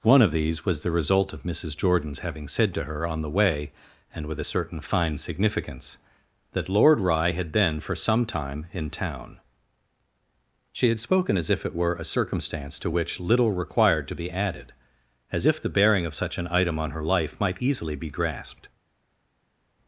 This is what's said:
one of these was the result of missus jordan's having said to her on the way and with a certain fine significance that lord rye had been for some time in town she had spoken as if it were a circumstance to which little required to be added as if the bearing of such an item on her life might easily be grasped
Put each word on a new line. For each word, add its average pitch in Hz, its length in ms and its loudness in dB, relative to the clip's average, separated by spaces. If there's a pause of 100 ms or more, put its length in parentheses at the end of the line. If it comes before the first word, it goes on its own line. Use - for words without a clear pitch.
one 123 200 8
of 90 80 4
these 80 340 0
was 82 160 0
the 87 100 -2
result 92 400 2
of - 140 -12
missus 82 300 -4
jordan's 82 440 0
having 78 280 -6
said 101 260 0
to 76 120 -4
her 76 200 -4
on 80 160 -2
the 78 80 -2
way 76 420 2 (420)
and 78 120 -6
with 76 140 -4
a 73 60 -4
certain 82 360 -4
fine 80 380 0
significance 80 800 -4 (560)
that 87 160 -2
lord 117 320 6
rye 85 320 2
had 82 180 -4
been 80 300 2
for 90 160 -4
some 113 280 2
time 76 460 -4
in 80 200 -4
town 64 480 -6 (1300)
she - 160 2
had 113 140 2
spoken 180 360 2
as 85 140 0
if 92 140 2
it 80 100 -4
were 85 200 2
a 80 100 -6
circumstance 80 760 -2
to 87 120 -2
which 85 300 -2
little 110 340 2
required 90 560 2
to - 60 -6
be 85 160 -6
added 92 420 -4 (600)
as 90 140 2
if 156 140 2
the - 80 -4
bearing 98 360 2
of 80 80 -4
such - 240 -4
an 87 120 -2
item 87 300 2
on 78 120 -2
her 78 120 -6
life 82 380 0
might 95 220 0
easily 101 340 -2
be 76 140 -8
grasped - 580 -6 (1200)